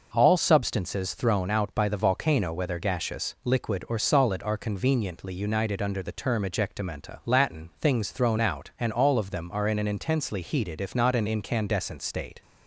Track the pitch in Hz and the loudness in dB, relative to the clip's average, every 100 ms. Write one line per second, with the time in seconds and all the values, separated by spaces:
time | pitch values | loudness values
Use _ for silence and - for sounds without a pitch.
0 | _ 117 135 180 - 151 120 107 87 98 | _ 4 6 4 6 4 4 -2 -2 -4
1 | 92 - 120 101 92 107 104 - 104 98 | -4 0 2 2 2 0 0 0 0 2
2 | 98 92 156 139 87 82 90 85 95 87 | 2 2 2 2 2 -2 -2 -2 0 -2
3 | - - - - 127 123 - 95 - 113 | -4 -6 -8 -6 0 0 0 -4 -2 -2
4 | - 147 123 92 107 107 - 98 127 131 | 2 4 4 0 -2 -2 -2 0 2 2
5 | 101 82 95 90 104 110 110 95 101 98 | 0 -6 -8 -4 0 0 0 -2 -2 -2
6 | 90 - 135 113 98 - 101 - 95 71 | -4 -4 -2 0 0 0 -2 -2 -6 -6
7 | - - - 123 139 80 85 _ 151 123 | -12 -10 0 2 2 -4 -14 _ 0 2
8 | 104 - 120 113 113 139 - _ 117 113 | -2 0 2 4 2 0 -10 _ -2 2
9 | 143 127 95 92 87 104 104 107 107 101 | 2 2 0 -4 -4 -2 0 0 0 -2
10 | - 160 - 98 85 143 90 80 98 127 | 0 -2 0 -6 -2 -2 -2 -4 -4 0
11 | 120 123 107 110 - 117 104 98 - 78 | 2 2 0 -2 -2 -2 0 -2 -2 -8
12 | - - 64 - _ _ | -6 -6 -8 -14 _ _